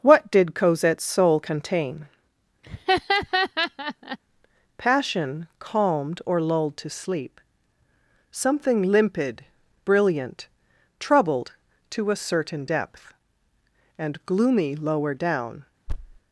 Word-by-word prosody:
What 275 -5 +8
did 185 -6 +4
Cosette's 165 -3 +2
soul 170 -5 +4
contain? 155 -1 -4 2.7
Passion 175 - 0
calmed 170 -7 -1
or 175 -2 0
lulled 160 -2 -1
to 155 - -10
sleep; 170 -1 -7 0.9
something 260 -5 +1
limpid, 185 - +1 0.4
brilliant, 195 -9 +1 0.5
troubled 290 -2 +2 0.4
to 210 -2 -2
a 205 - -1
certain 155 -4 -3
depth, 130 - -5 0.8
and 155 0 -8
gloomy 195 - +2
lower 150 -1 -2
down. 140 -3 -4
170 Hz, 85 wpm, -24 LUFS, 150-205 Hz, 2.7 s, What